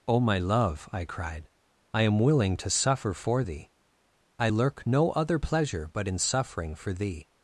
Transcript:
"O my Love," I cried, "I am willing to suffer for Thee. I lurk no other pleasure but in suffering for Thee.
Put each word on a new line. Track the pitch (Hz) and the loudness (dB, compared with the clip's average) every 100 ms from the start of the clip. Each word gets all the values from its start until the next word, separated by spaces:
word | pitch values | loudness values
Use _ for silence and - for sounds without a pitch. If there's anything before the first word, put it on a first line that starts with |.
| - | 2
"O | 120 | 2
my | 120 98 | 4 2
Love," | 90 113 104 78 - | 2 2 2 -2 -8
I | 95 | -8
cried, | 87 - 85 78 - _ _ _ _ | -8 -8 -8 -10 -14 _ _ _ _
"I | 110 | 2
am | 110 104 | 4 6
willing | 123 151 95 90 | 6 4 4 0
to | 98 | -2
suffer | - 131 135 110 | 0 2 0 -2
for | 87 - 123 | -4 -2 0
Thee. | 107 76 - _ _ _ _ _ _ - | -2 -6 -14 _ _ _ _ _ _ -2
I | 113 | 0
lurk | 107 131 - 117 | 2 0 -2 0
no | 131 170 | 2 2
other | - 156 165 | 0 0 -2
pleasure | - 156 147 82 82 | 0 0 -2 -4 -6
but | 104 98 | -4 -4
in | 92 | -2
suffering | - 127 135 - 82 | -2 -2 -4 -6 -8
for | 90 - | -8 -6
Thee. | 90 101 85 - _ | -4 -4 -6 -14 _